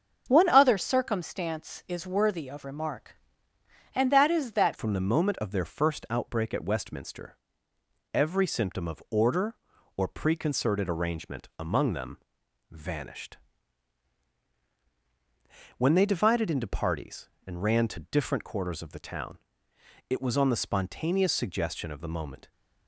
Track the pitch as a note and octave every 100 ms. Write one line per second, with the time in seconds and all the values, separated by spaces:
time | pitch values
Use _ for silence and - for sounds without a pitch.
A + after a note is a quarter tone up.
0 | _ _ - C4+ F#4+ C4+ C4 G3+ - C4
1 | C4 F#3+ E3 - E3+ D#3+ - - - F3
2 | F#3 F#3 G#3+ F3 C3 C#3+ C#3 C#3+ D#3 B2+
3 | - - _ _ _ _ _ _ _ A#3+
4 | C4 C4+ D4 E4+ B3+ G#3 F3+ - A2 G2
5 | F#2+ B2 G3 - G2 G2 F2 - D#3 D3
6 | - A#2+ - A#2 A2 - F2 G#2 - C#2
7 | - - - _ _ _ _ _ _ _
8 | _ B2 D#3 F#3 F#3+ - G2 - E2+ D#2+
9 | - A2 A#2 D#3+ G#3+ - _ _ _ -
10 | F#2+ - D#3 D#3+ D3+ C#3 A#2 G2+ F2+ E2
11 | E2+ E2 - C#2 - - D#2+ A2 C#3+ D#2
12 | B1+ - _ _ _ _ _ D#2+ D2+ D#2+
13 | C2 - - - _ _ _ _ _ _
14 | _ _ _ _ _ _ _ _ _ _
15 | _ _ _ _ _ - - _ C3 E3+
16 | G3 F3+ G#3+ A#3 G3 C#3+ A2 - A#2 D2+
17 | - - - _ - F2 G#2 A#2 A#2 -
18 | D2+ C#3+ - B2+ - G#2 F2+ E2 D#2 D2+
19 | - E2+ A#1+ - _ _ _ _ - -
20 | _ B2+ C3 B2 C3+ A#2+ - G2 F#2+ -
21 | D#3+ F#3+ F#3 - G#2+ G2 E2 - D#2+ D2
22 | D#2+ E2 D2+ C2 - _ _ _